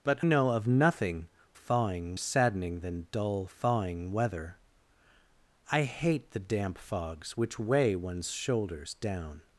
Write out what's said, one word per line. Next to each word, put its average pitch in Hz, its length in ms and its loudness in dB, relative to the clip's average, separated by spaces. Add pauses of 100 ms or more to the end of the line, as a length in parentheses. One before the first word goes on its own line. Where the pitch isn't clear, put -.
But 143 220 0
know 147 260 6
of 113 180 2
nothing 120 600 4 (240)
thawing 92 680 -2
saddening 92 640 2
than 87 320 -6
dull, 104 360 -2
thawing 92 680 -2
weather: 92 440 -2 (1120)
I 151 140 2
hate 151 480 -2
the - 80 -6
damp 98 400 -2
fogs 80 580 -6
which 113 220 -2
weigh 117 380 2
one's 87 340 -6
shoulders 95 600 -4
down. 82 480 -6 (180)